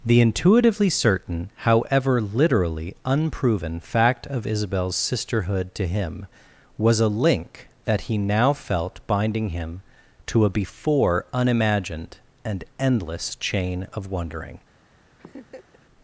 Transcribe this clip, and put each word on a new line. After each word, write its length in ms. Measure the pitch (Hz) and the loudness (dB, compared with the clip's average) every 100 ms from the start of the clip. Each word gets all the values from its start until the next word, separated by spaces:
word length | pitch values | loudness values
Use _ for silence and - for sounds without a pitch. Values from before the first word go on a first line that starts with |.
The 160 | 117 120 | 6 6
intuitively 680 | 113 - 180 233 233 202 202 | 6 4 4 6 4 2 0
certain, 600 | - 117 95 - 85 90 - | 2 2 2 -2 -6 -6 -4
however 640 | - 113 - 135 131 123 | 2 2 2 0 2 0
literally 760 | 104 110 160 117 85 80 85 - | 0 0 2 2 0 -2 -8 -8
unproven 760 | 127 143 160 - 127 104 82 82 | -2 0 -2 0 0 0 -2 -6
fact 440 | - 117 117 131 | -2 2 2 0
of 220 | - 135 110 | -6 -6 -4
Isabel's 480 | 107 101 95 92 | -4 -2 -2 -2
sisterhood 800 | - - 123 - 113 92 95 92 | -4 -4 -4 -2 -4 0 -2 -4
to 100 | - | -4
him, 400 | 90 104 85 92 98 - - _ _ | -2 -2 -4 -8 -14 -20 -20 _ _
was 240 | - 110 110 | 0 2 4
a 80 | 113 | 2
link 640 | 104 156 87 - - - _ | 2 2 0 -4 -18 -20 _
that 180 | - 107 | -2 -2
he 160 | - 107 | -2 -2
now 360 | 101 107 127 | 0 2 2
felt 520 | 143 - 92 85 - - | 0 -2 -2 -2 -8 -4
binding 420 | 101 110 101 98 | 0 0 -2 -4
him 320 | 82 82 87 - - _ _ - | -4 -6 -10 -16 -20 _ _ 0
to 180 | 113 | 2
a 40 | 107 | 4
before 760 | 101 95 - - 147 101 87 - | 2 -4 -6 -2 2 2 2 -2
unimagined 840 | 127 123 117 110 104 92 80 - - _ _ | -2 0 2 2 0 -2 -10 -10 -16 _ _
and 180 | 110 95 - - | -8 -8 -10 -2
endless 560 | 135 123 80 82 - | 0 0 -2 -8 -8
chain 520 | - - 101 90 90 95 | -8 -4 -2 -2 -4 -6
of 140 | - 95 | -10 -6
wondering. 520 | 92 82 82 - - _ _ _ _ _ _ - 277 233 - _ _ _ _ | -6 -6 -8 -12 -16 _ _ _ _ _ _ -20 -20 -20 -20 _ _ _ _